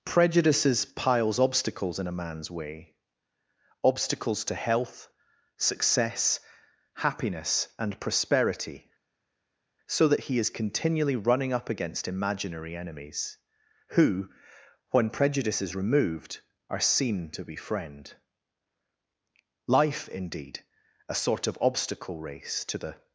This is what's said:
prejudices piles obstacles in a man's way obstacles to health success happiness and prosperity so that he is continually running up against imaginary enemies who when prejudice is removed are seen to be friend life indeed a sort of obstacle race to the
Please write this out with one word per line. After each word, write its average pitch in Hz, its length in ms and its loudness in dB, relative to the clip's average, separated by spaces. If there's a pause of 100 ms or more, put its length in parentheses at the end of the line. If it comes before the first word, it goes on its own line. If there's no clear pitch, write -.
prejudices 160 760 4
piles 117 560 2
obstacles 110 600 0
in 92 80 -2
a 90 40 -4
man's 85 400 -6
way 80 440 -8 (880)
obstacles 117 640 2
to 95 100 -4
health 117 520 -2 (500)
success - 800 0 (560)
happiness - 760 -2 (100)
and 107 200 -2
prosperity 104 920 0 (960)
so - 220 4
that 143 160 2
he 127 140 0
is 110 100 0
continually 147 680 0
running 127 380 2
up 123 160 -4
against 87 380 -4
imaginary 92 680 -4
enemies 76 640 -10 (540)
who 101 380 4 (600)
when 113 180 6
prejudice 139 520 0
is 92 160 -4
removed 95 640 0 (300)
are 95 120 -4
seen 101 480 0
to 85 160 -10
be 78 100 -10
friend 76 600 -8 (1500)
life 139 420 2
indeed 82 520 -8 (460)
a - 80 -4
sort - 320 0
of 104 140 -4
obstacle 104 580 -2
race 73 460 -8
to - 140 -8
the 78 220 -10 (140)